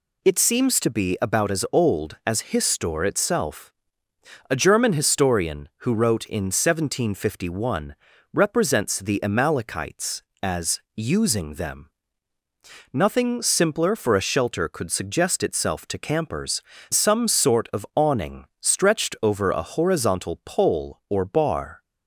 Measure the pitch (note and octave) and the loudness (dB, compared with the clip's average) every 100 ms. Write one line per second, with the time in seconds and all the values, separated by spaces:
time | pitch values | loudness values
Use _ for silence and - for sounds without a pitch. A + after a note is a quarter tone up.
0 | _ _ F#3+ F3+ - A#3 C4 - D#3+ A2 | _ _ 0 2 2 2 2 0 0 0
1 | F#2 F2+ A2 A2 G2+ F#2+ - D#3 E3+ E2+ | 0 0 0 0 0 -2 0 2 4 2
2 | D2+ - - A2+ - A#3 - - F2+ D#2 | -4 -6 -4 -4 -2 -2 0 -2 -2 0
3 | G2 - - E3+ D#2 - - _ _ _ | -2 -2 -2 -2 -2 -8 -20 _ _ _
4 | _ _ - - _ C3 - G#3+ B3 D3 | _ _ -20 -20 _ 2 4 4 4 2
5 | - - C#3 A2+ D#2+ D2 C#2+ _ B2 A2 | 0 4 4 4 0 -4 -12 _ -2 2
6 | A#2 A2 - G#2+ F#2+ - E3 E3 D3 - | 2 2 -2 -4 -2 0 0 0 -2 -2
7 | A2+ G2 G#2+ - F2 F2+ B2 F2+ D2 - | -2 -2 -4 -4 -6 -4 -2 -4 -6 -16
8 | _ _ _ D3+ G3+ A#3+ F#3 A2 G2 - | _ _ _ 0 2 2 2 0 0 -6
9 | G2 G2+ G#2 G#2+ D3 C#3+ - E2 D2 - | -2 -2 0 0 2 0 -4 -8 -10 -8
10 | - - _ _ F#2+ F2 E2+ - _ - | -10 -10 _ _ -4 -2 -2 -6 _ -8
11 | A2+ G3 A3 G#2+ D2+ D#2 D#2+ C2+ - _ | -2 0 2 -2 -4 -8 -8 -8 -18 _
12 | _ _ _ _ _ _ - - - B2+ | _ _ _ _ _ _ -20 -20 -8 0
13 | G3+ B3+ B3 A#3+ - - E3+ D3 E3+ A3 | 2 2 0 -2 -2 2 0 2 0 0
14 | B2+ G2 - C#3+ A#2+ - D#2+ - F2 - | 2 2 2 0 0 -2 -6 -4 -6 -6
15 | G2 D#3 F3 - G#2 - G2 D#2 - F#2 | -2 0 0 0 -2 -2 -2 -4 -6 -10
16 | - D#3 D#3+ D2+ C2+ - _ - - - | -4 -4 -4 -8 -6 -8 _ -20 -4 0
17 | - A3 A#3 - C#3 A#2 - G#2+ - - | 2 2 2 2 4 2 0 -8 -4 0
18 | D3+ B2 D2+ C2+ - _ - - G3 A3+ | 2 0 -4 -10 -18 _ -2 2 2 2
19 | - - G#2+ G2+ F#2+ D#2 F#2 - F3 F3+ | -2 0 0 2 0 0 -2 -2 0 2
20 | A2+ F#2 F#2 E2 - - F#3 E2+ C#2+ - | 2 0 -4 -10 -6 0 2 2 -4 -14
21 | _ G2 F#2 D#3 D3 D2+ C#2 - _ _ | _ -2 2 0 2 -2 -4 -14 _ _